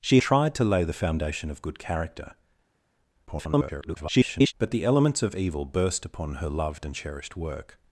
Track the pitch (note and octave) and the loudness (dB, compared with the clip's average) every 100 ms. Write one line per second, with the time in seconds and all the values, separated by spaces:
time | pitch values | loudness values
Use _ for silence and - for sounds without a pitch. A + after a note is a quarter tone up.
0 | - C3 - C3+ D3+ - A2 F#2+ E2+ - | 6 6 6 4 2 2 4 4 2 0
1 | F2 D#2+ D#2 D#2 D2+ C#2+ D#2+ D#2 - E2+ | 0 0 -2 -4 -8 -8 -10 -10 -6 -4
2 | E2 - - - _ _ _ _ _ _ | -4 -8 -16 -18 _ _ _ _ _ _
3 | _ _ - D2+ D#2+ C#3 - C#2+ D2 E2 | _ _ -10 -8 0 0 0 -6 -8 -8
4 | D2 B2+ - - - - A2 A2+ G2 C#3 | 0 2 2 2 0 2 -2 0 2 4
5 | D3 C3+ G#2+ F#2+ F#2 D2+ C#2 F2+ F#2 - | 4 2 -2 0 -2 -2 -2 0 0 0
6 | - - D#2 C2+ D#2 D2+ D2+ D2 D2+ C#2 | -8 -8 -8 -4 -4 -2 -4 -4 -10 -8
7 | D2+ C#2+ - - D#2+ C2+ - - _ | -10 -10 -12 -8 -8 -8 -12 -20 _